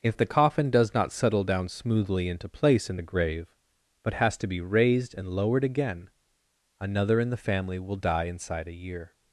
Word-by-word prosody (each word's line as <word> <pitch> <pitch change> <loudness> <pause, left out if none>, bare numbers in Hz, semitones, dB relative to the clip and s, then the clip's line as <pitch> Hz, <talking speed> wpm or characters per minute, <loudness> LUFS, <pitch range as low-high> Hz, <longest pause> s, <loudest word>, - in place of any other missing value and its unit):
If 115 -1 0
the - - +3
coffin 150 -1 +3
does 120 -3 +4
not - - +1
settle 110 -5 +1
down 95 -1 -1
smoothly 100 -4 -1
into 90 0 -7
place 140 -8 +3
in 95 - -5
the 90 - -7
grave, 85 -1 -3 0.4
but - - -3
has - - +1
to - - -5
be 90 -2 -5
raised 120 +6 +3
and 95 -1 -10
lowered 110 +9 +1
again, 125 -10 -3 0.7
another 100 +3 +1
in 120 +1 0
the 125 - -2
family 95 -3 -3
will 100 +2 -7
die 85 -3 0
inside 85 -1 -7
a - - -12
year. 85 -1 -12
95 Hz, 195 wpm, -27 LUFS, 90-120 Hz, 0.7 s, does